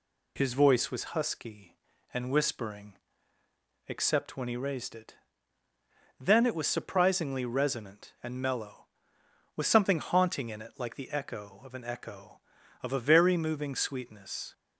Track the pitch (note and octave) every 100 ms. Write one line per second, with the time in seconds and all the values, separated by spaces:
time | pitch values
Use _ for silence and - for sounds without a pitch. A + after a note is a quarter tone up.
0 | _ _ _ - C3+ B2 C#3+ B2+ - A#2+
1 | - E3 D3 - A#2 G#2 G2 _ _ _
2 | _ B2+ B2 C#3+ D3 - A2+ G#2 G#2 -
3 | _ _ _ _ _ _ _ _ - B2
4 | - D3 - - B2 A#2+ C#3 C3+ - A2+
5 | A2 - _ _ _ _ _ _ _ _
6 | _ _ C3+ A3 A#3+ E3 D3 E3 - F#3
7 | F3+ F#3 D3 C3 B2 B2+ C#3+ B2 G2+ G2+
8 | - _ A#2+ B2+ C3 B2+ G#2 - _ _
9 | _ _ _ _ _ - D3 A3 G3 E3+
10 | - F3+ F3+ - A#2 G#2+ A2 - A#2+ -
11 | C3 D3 C3+ A2 G2+ G2+ B2+ B2+ A#2+ A#2+
12 | - G2+ G2 - _ _ _ _ B2 C3
13 | A#2+ D#3+ F3+ F3+ D#3+ D3+ C#3+ C3+ - C3+
14 | B2 G#2+ G2 - - - _